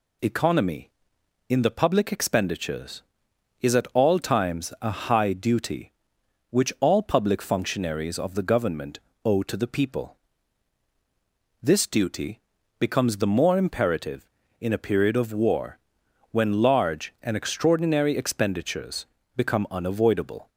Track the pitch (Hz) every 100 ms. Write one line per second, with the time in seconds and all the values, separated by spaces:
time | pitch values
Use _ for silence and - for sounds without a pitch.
0 | _ _ 110 - 160 170 95 71 - _
1 | _ _ _ _ _ 127 113 - 165 190
2 | 202 - - 117 92 82 - 65 65 -
3 | _ _ _ _ _ _ 127 120 - 127
4 | 143 180 - 123 90 85 87 - 113 98
5 | - 113 104 92 117 117 - 69 - _
6 | _ _ _ _ _ 120 131 - 143 202
7 | - 131 104 98 - 95 92 101 87 78
8 | 80 82 82 92 90 117 117 78 71 -
9 | _ _ 113 98 - 98 120 - 135 -
10 | 62 _ _ _ _ _ _ _ _ _
11 | _ _ _ _ _ _ 117 202 - 110
12 | 90 - 78 110 _ _ _ _ 123 -
13 | 123 101 101 107 170 185 185 - 98 80
14 | - 69 _ _ _ _ 117 104 - 98
15 | 101 120 113 107 110 78 62 - _ _
16 | _ _ _ 113 110 101 123 135 90 78
17 | - _ - 107 - - 160 165 165 151
18 | 147 123 - - 104 87 - - 58 -
19 | - _ _ - 123 110 101 92 90 101
20 | 113 92 76 55 -